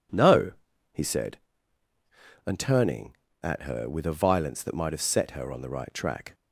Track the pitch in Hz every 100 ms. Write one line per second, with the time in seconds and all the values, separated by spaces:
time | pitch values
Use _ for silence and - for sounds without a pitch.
0 | _ 92 160 127 92 - _ _ _ -
1 | 73 67 55 - _ _ _ _ _ _
2 | _ _ - - - 95 - 127 107 57
3 | - _ _ _ 82 - - 60 60 78
4 | 82 76 95 92 73 58 - - 80 78
5 | - 113 - 71 65 62 64 65 58 -
6 | 82 50 - _ _